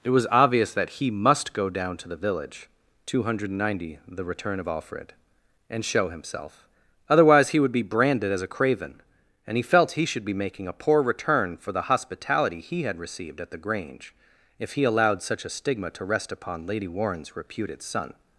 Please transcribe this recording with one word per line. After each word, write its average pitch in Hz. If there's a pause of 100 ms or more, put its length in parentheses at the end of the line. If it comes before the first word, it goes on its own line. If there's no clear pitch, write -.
It 120
was 127
obvious 120
that 92
he 131
must 107
go 98
down 92
to 87
the 85
village 80 (360)
two 131
hundred 104
ninety 95
THE 90
RETURN 92
OF 87
ALFRED - (560)
and 113
show 101
himself, - (440)
otherwise 151
he 156
would 135
be 120
branded 110
as 95
a 92
craven, 95 (440)
and 110
he 120
felt 170
he 156
should 117
be 104
making 98
a 90
poor 151
return 117
for -
the 92
hospitality 117
he 175
had 95
received 82
at 85
The 85
Grange, 82 (440)
if -
he 143
allowed 110
such -
a -
stigma 104
to -
rest 101
upon 85
Lady 101
Warren's 87
reputed 82
son. - (240)